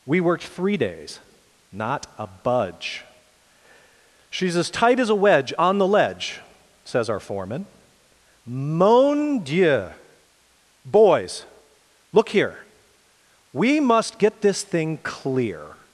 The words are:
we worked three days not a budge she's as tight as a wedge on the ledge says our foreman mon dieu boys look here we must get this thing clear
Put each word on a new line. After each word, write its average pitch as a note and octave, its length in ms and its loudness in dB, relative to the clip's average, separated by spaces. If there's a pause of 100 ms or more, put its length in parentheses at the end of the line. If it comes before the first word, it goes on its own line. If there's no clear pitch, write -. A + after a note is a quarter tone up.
we D#3 160 0
worked E3+ 220 0
three G3 340 -4
days F2 420 -6 (520)
not A2 360 -6 (100)
a G#2+ 100 -10
budge F#2+ 760 -4 (1200)
she's F#3 260 -4
as F3 140 0
tight B3 300 2
as B3 100 0
a G#3+ 60 2
wedge F3+ 420 2
on F#3 200 2
the F#3+ 100 2
ledge A2+ 540 0 (420)
says A#2 260 -4
our G2+ 100 -4
foreman G#2+ 480 -10 (800)
mon A3 960 2
dieu C#3 460 2 (960)
boys D3+ 600 4 (680)
look G#3+ 180 4
here C#3+ 360 -2 (840)
we B3 280 0
must A3+ 400 0
get G#3 220 0
this G3 220 0
thing D#3+ 360 -4
clear G2+ 800 -6 (140)